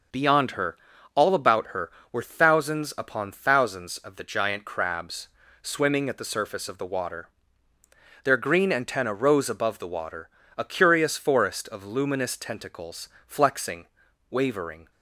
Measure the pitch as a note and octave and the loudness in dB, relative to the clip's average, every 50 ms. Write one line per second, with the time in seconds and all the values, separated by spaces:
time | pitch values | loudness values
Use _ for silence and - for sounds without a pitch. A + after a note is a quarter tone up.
0 | _ _ - B2+ C#3+ C#3+ C#3+ D3 C3+ A#2 - - F#2 E2+ - _ _ _ _ - | _ _ -6 0 4 4 6 4 4 0 -2 -4 -4 -4 -6 _ _ _ _ -20
1 | - - _ C#3+ D3 F#3+ F#3+ E3 B2+ B2 A2+ G#2+ - - - F#2+ E2+ - _ - | -20 -2 _ 4 6 6 4 4 6 4 4 4 0 -4 -6 -6 -6 -6 _ -20
2 | _ _ - A#2+ - - - - E3+ D#3+ D#3 D#3+ C#3+ C#3+ D#3 D3+ D3+ C#3+ - - | _ _ -6 -6 -6 -6 2 6 6 6 6 6 2 -2 -4 -4 -6 -6 -8 -10
3 | A2+ - - A2 G2+ G2+ F#2 - - C3+ C#3 C#3 B2+ G#2 F#2+ F#2 F2 F2 - - | -10 -8 -6 -6 -6 -6 -10 -4 2 4 4 4 4 2 -2 -10 -12 -12 -12 -12
4 | - G2+ F#2 F#2 F2+ - - A2 G2+ G2+ G2+ G2+ G2+ - - - F#2+ F2+ F2 E2+ | -14 -16 -14 -14 -14 -6 -4 -2 -2 -2 -4 -6 -10 -10 -4 -2 -2 -2 -2 -6
5 | E2+ E2+ - - - _ _ _ _ _ _ _ - - - - C#3+ C#3+ C#3+ C#3+ | -8 -10 -14 -14 -14 _ _ _ _ _ _ _ -12 -12 -2 0 0 0 0 0
6 | C#3+ C3 A2+ - A2+ - - A2+ G#2 - - G2 - - F#2+ F#2+ G2 F2+ F#2+ F#2 | -2 -4 -8 -8 -10 -6 -4 -4 -4 -4 -6 -10 -10 -10 -10 -10 -10 -6 -6 -6
7 | F2+ F2 E2+ E2 E2+ _ _ _ _ _ _ _ _ _ _ _ _ _ _ _ | -6 -6 -8 -12 -14 _ _ _ _ _ _ _ _ _ _ _ _ _ _ _
8 | _ _ - - _ C3+ C3 A#2+ - C#3 D#3+ F3+ G3 F#3+ D#3+ B2 B2 - - C#3+ | _ _ -20 -6 _ 2 2 2 2 0 2 2 2 2 0 -2 -2 -4 -4 -4
9 | B2+ A2 G#2 G2 A#2+ C#3+ D3+ C#3+ C3 - A2 F#2+ A#2 A2+ G#2 - G2 F2 F2 E2 | -2 -2 -4 0 4 4 4 4 2 -2 -4 -2 -2 -2 -2 -4 -10 -8 -6 -8
10 | D#2+ D#2+ - E2 E2 _ _ _ _ _ _ - A#2 _ - - F#3+ E3+ E3+ D#3+ | -8 -8 -12 -14 -16 _ _ _ _ _ _ -8 -8 _ 2 4 4 6 6 4
11 | D#3+ C#3+ - - - D3+ C#3 B2 G#2 F#2 - - - - - G2+ G2 G2+ A2 C3 | 2 0 -2 -2 0 2 4 4 4 2 -2 -8 -12 -12 -14 -14 -12 -6 -4 -2
12 | C#3+ C#3+ C#3 C3 B2+ A#2 - - - - A2+ F#2+ - F#2 - - E2+ E2 E2 - | -2 -2 -2 -4 -4 -6 -6 -10 -10 -10 -10 -10 -12 -14 -14 -12 -14 -12 -12 -16
13 | - _ _ _ _ _ - - C#3+ C3+ - - - - F2 E2+ E2 _ _ _ | -18 _ _ _ _ _ 2 2 2 2 2 -2 -8 -8 -10 -12 -14 _ _ _
14 | _ _ _ _ _ _ A2+ B2 C3+ C3 A2 G2 E2+ E2 D#2 D#2+ D#2+ _ _ _ | _ _ _ _ _ _ -2 0 0 0 -2 -4 -8 -8 -10 -14 -20 _ _ _